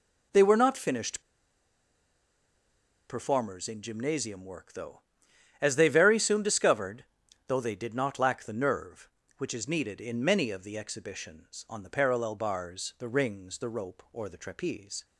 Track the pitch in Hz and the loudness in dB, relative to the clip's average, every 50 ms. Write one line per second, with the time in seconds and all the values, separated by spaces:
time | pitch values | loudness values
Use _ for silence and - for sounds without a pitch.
0 | _ _ _ _ _ _ - 196 196 196 214 220 254 262 262 - - 165 131 117 | _ _ _ _ _ _ 8 8 8 10 8 8 6 4 4 0 -2 -2 -2 -2
1 | 110 - - - _ _ _ _ _ _ _ _ _ _ _ _ _ _ _ _ | -4 -6 -8 -10 _ _ _ _ _ _ _ _ _ _ _ _ _ _ _ _
2 | _ _ _ _ _ _ _ _ _ _ _ _ _ _ _ _ _ _ _ _ | _ _ _ _ _ _ _ _ _ _ _ _ _ _ _ _ _ _ _ _
3 | _ _ 131 117 - - 143 131 117 101 95 90 - - 113 107 101 117 110 110 | _ _ -10 -8 -2 0 0 0 0 -4 -8 -10 -10 -10 -10 -10 -10 -10 -8 -4
4 | 123 147 160 147 110 110 98 92 95 95 92 80 - _ - 98 85 71 - - | -4 -2 -2 -2 -4 -6 -8 -12 -12 -14 -14 -14 -16 _ -12 -10 -10 -10 -14 -20
5 | _ _ _ _ _ _ _ _ _ _ _ _ - 147 127 135 165 156 131 156 | _ _ _ _ _ _ _ _ _ _ _ _ 0 0 4 6 4 6 8 8
6 | 180 208 226 214 - - 208 208 202 208 - - - 180 135 107 101 92 107 127 | 8 8 6 6 4 2 0 0 2 0 0 4 4 4 4 4 2 -8 -8 -12
7 | - _ _ _ _ _ - _ _ - 131 131 113 117 104 90 113 117 107 127 | -18 _ _ _ _ _ -20 _ _ -2 -2 -2 0 -2 -4 -4 -8 -6 -4 -2
8 | 135 139 - - 127 131 120 - - - 107 113 139 139 113 82 82 90 - - | -4 -4 0 2 2 2 2 0 -8 -8 -4 0 0 0 0 0 -4 -12 -18 -20
9 | - _ _ _ _ _ _ _ 135 - - 117 110 131 170 160 127 104 95 87 | -20 _ _ _ _ _ _ _ -8 -6 -6 -8 -6 -4 -4 -4 -4 -4 -8 -10
10 | 104 120 117 117 127 165 208 202 147 113 98 95 90 104 104 107 104 - - - | -8 -6 -4 -2 2 2 2 2 0 -2 -4 -8 -10 -10 -10 -10 -8 -10 -12 -10
11 | - 101 92 - - 87 80 78 - _ - - - - 113 107 92 85 - 135 | -10 -10 -10 -10 -12 -14 -16 -20 -20 _ -20 -20 -14 -12 -12 -12 -12 -6 -2 0
12 | 139 131 123 120 117 110 107 101 110 104 98 92 90 87 92 95 - - - _ | 2 2 2 0 -2 -4 -4 -4 -2 -2 -2 -2 -4 -8 -10 -12 -12 -12 -12 _
13 | 123 117 113 143 139 117 101 98 92 92 95 - 123 120 110 117 98 92 - - | -10 -2 0 0 0 0 -4 -10 -14 -16 -10 -8 -8 -6 -4 -6 -6 -8 -12 -18
14 | - _ - 117 107 95 - - - 95 92 - 180 170 110 95 98 101 - - | -20 _ -10 -8 -8 -8 -10 -12 -12 -12 -10 -6 -6 -6 -6 -6 -12 -14 -14 -14
15 | - _ _ | -14 _ _